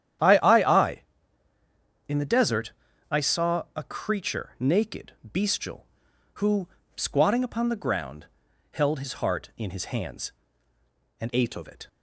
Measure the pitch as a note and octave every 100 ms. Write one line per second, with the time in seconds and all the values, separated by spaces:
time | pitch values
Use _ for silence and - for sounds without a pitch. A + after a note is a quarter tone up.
0 | _ _ E3 G3+ F3+ A3+ C3+ F3+ A2 -
1 | _ _ _ _ _ _ _ _ _ _
2 | - D3 D3 A#3+ E3+ A2+ A2 _ _ _
3 | _ D3+ D3 - E3+ E3+ - - - -
4 | - G#3 - - - - C3 F3+ A3 -
5 | - _ A2 - G#3 - F#2 B1 _ _
6 | _ _ _ - G#3 G#3 F3 _ _ -
7 | - C#3 E3+ A#3+ B3+ A#3 A#3+ A3+ C3 F#2+
8 | C#2+ D2+ - _ _ _ _ - D3 D3+
9 | C3+ - A2 F2 - - G#2 F2+ - A#2+
10 | D#2+ - - _ _ _ _ _ _ _
11 | _ _ A#2+ B2 A#2+ - D#2 - - _